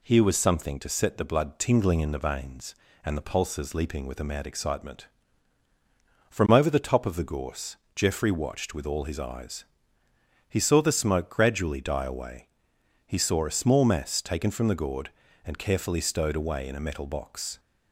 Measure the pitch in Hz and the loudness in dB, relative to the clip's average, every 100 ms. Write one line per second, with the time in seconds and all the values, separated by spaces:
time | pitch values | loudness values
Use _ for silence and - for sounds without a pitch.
0 | - 117 101 92 95 85 76 71 73 - | 6 6 6 4 2 2 -2 -8 -6 -2
1 | 104 - 78 78 73 - - 120 98 82 | -2 -2 -2 -2 -2 -4 2 4 4 2
2 | 76 73 76 69 67 64 - - _ _ | 0 -2 -4 -4 -8 -14 -16 -18 _ _
3 | - 73 - 92 90 - 69 82 82 73 | -6 -6 0 0 0 -4 -6 -2 -2 -4
4 | 67 67 73 73 71 - 78 69 71 - | -8 -6 -6 -6 -8 -6 -4 -4 -6 -16
5 | - _ _ _ _ _ _ _ _ _ | -20 _ _ _ _ _ _ _ _ _
6 | _ _ _ - 107 120 156 147 - 127 | _ _ _ 2 8 8 8 2 2 2
7 | - 85 78 69 64 - - - _ - | 2 -4 -4 -6 -8 -10 -14 -14 _ 0
8 | 98 - 110 87 71 - - 76 73 73 | 0 2 0 0 -4 -6 -10 -8 -4 -4
9 | 71 71 64 64 60 - - _ _ _ | -4 -6 -8 -10 -12 -16 -18 _ _ _
10 | _ _ _ _ _ 110 - 147 156 143 | _ _ _ _ _ -2 6 6 6 2
11 | 107 92 87 - 113 113 85 69 67 69 | 2 2 0 2 2 4 -4 -4 -2 -2
12 | 65 64 62 62 _ _ _ _ _ _ | -4 -8 -10 -14 _ _ _ _ _ _
13 | _ 95 - 82 78 - 120 139 127 85 | _ -4 0 0 -2 0 4 4 4 2
14 | - - - 87 107 - 113 85 73 65 | -2 -6 -4 -2 -2 0 0 0 -2 -6
15 | - _ _ _ - 76 - 95 - 85 | -10 _ _ _ -12 -8 -2 -2 0 -2
16 | - - 78 78 78 71 67 69 76 - | -2 0 0 0 -2 -4 -6 -6 -6 -6
17 | 71 73 - - - - _ _ _ | -8 -8 -8 -12 -12 -12 _ _ _